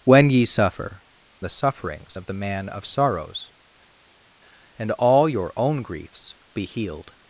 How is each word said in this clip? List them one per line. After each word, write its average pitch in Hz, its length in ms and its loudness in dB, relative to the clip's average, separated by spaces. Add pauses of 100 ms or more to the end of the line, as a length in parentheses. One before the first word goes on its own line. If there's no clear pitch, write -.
When 139 280 8
ye 123 140 4
suffer, - 580 0 (380)
the 98 80 -8
sufferings - 680 -4
of 95 120 -12
the 98 80 -8
Man 98 340 -6
of - 160 -12
Sorrows, 104 680 -2 (1300)
and 110 140 -6
all 131 360 4
your 98 300 -4
own 139 240 -2
griefs - 540 -12 (180)
be 98 140 -6
healed. 87 480 -10 (160)